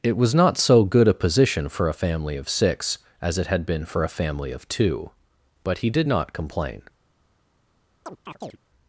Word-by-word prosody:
It 115 -1 0
was 120 -2 +3
not 175 +3 +5
so 120 -4 +7
good 110 +4 +5
a 110 - +7
position 90 - +2
for - - -2
a - - -2
family 80 -5 -4
of 70 -1 -10
six - - 0 0.2
as 85 +1 -3
it 90 - -2
had 90 -4 -2
been 80 -3 -4
for 85 -1 -3
a 80 - -2
family 70 -5 -5
of - - -13
two, - - -2 0.5
but 90 -1 -3
he 115 - -1
did 160 +4 +1
not 135 - -1
complain. 75 -6 -7
90 Hz, 175 wpm, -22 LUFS, 80-115 Hz, 0.5 s, so